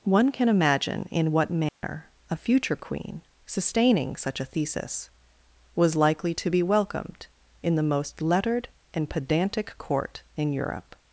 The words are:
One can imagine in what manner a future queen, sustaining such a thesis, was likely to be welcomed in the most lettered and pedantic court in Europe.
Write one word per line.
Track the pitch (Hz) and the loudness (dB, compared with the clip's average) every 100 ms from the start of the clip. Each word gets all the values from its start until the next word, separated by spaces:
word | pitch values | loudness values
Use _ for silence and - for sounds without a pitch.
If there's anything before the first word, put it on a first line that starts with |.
One | - 190 254 | 4 4 4
can | - 240 | 2 2
imagine | 202 156 139 - - - | 4 4 2 0 -4 -4
in | - 160 | 0 2
what | 156 156 | 2 0
manner | 170 156 _ - 151 - _ _ | 0 -2 _ -10 -10 -14 _ _
a | |
future | 165 - 262 - | -6 2 2 2
queen, | - - - - 165 _ _ | -6 -6 -8 -8 -14 _ _
sustaining | - - - 226 247 196 - | -8 -6 -2 2 4 4 0
such | - 135 - | -6 -6 -6
a | |
thesis, | 135 160 151 - - - - _ _ _ _ _ _ | -6 -4 -4 -4 -8 -10 -12 _ _ _ _ _ _
was | - 170 | 2 2
likely | 156 151 156 175 | 4 2 2 -4
to | 165 175 | -2 0
be | 175 | 0
welcomed | 175 214 202 - - - - _ _ _ | 2 2 0 -6 -10 -14 -20 _ _ _
in | 175 | 0
the | 160 | 2
most | 151 143 147 - | 2 0 -2 -4
lettered | 160 180 226 240 233 _ _ | 0 0 0 -4 -6 _ _
and | 165 151 | -4 -2
pedantic | - 135 156 196 - 208 - | -4 0 0 0 -2 -6 -12
court | - 139 - - _ - | -2 -2 -2 -12 _ -4
in | 151 | -2
Europe. | 135 - - - - _ | 0 -4 -6 -10 -20 _